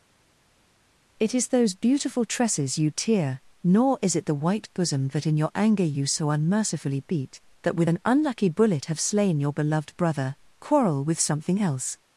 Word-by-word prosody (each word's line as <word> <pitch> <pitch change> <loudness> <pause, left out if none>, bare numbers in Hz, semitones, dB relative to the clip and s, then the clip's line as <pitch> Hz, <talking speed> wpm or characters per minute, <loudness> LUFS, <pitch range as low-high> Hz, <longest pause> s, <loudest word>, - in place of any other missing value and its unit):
It 220 +2 0
is 250 -2 +2
those 240 -6 +3
beautiful 245 +3 0
tresses 165 - 0
you 155 -1 +2
tear, 150 -7 -1 0.2
nor 235 +8 +4
is 185 -4 +2
it 160 - -2
the 160 - 0
white 175 +9 -2
bosom 145 -7 -1
that 150 +2 -4
in 155 -1 +2
your 155 +1 0
anger 210 -2 +3
you 140 -3 -2
so 150 +2 +1
unmercifully 155 -4 -1
beat, 150 -9 -5 0.2
that 175 - -1
with 170 0 +2
an 170 +1 +1
unlucky 245 -5 +2
bullet 180 - +2
have 160 -2 -5
slain 200 -7 +2
your 145 +1 -1
beloved 155 0 -2
brother; 145 -6 -2 0.2
quarrel 230 - +2
with 165 +1 -2
something 160 +8 +1
else. 140 - -2
170 Hz, 175 wpm, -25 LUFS, 150-215 Hz, 0.2 s, nor